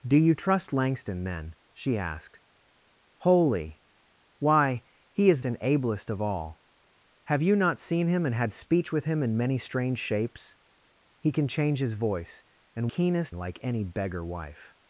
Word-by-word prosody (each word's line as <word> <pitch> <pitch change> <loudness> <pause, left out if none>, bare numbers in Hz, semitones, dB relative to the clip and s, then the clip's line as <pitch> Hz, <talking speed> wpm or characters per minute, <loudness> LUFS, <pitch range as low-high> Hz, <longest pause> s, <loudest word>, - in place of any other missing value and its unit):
"Do 140 +4 +6
you 165 +2 +7
trust 190 0 0
Langston 130 -9 -1
then?" 85 -3 -7 0.2
she 130 - -2
asked. 85 -6 -7 0.8
"Wholly! 120 - +3 0.6
Why, 145 -5 +4 0.3
he 200 -1 +5
is 150 -8 +4
and 120 -3 -2
ablest 120 -7 0
of 105 -1 -4
all. 85 -6 -4 0.6
Have 145 0 +1
you 205 +4 +5
not 180 -4 +2
seen 170 0 +1
him 175 -1 +2
and 120 -5 -1
had 115 -4 0
speech 165 +6 +1
with 150 -3 0
him 155 -1 0
in 115 -4 0
many 125 +2 +1
strange 125 0 -1
shapes? 115 +1 -3 0.6
He 155 -2 0
can 150 -3 +1
change 150 0 +1
his 120 -5 -1
voice, 105 -6 -4 0.3
and 115 +1 -2
keenest 175 - 0
like 90 0 -9
any 120 -4 -3
beggar 90 -2 -5
wife." 85 -3 -11
125 Hz, 160 wpm, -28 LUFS, 100-155 Hz, 0.8 s, you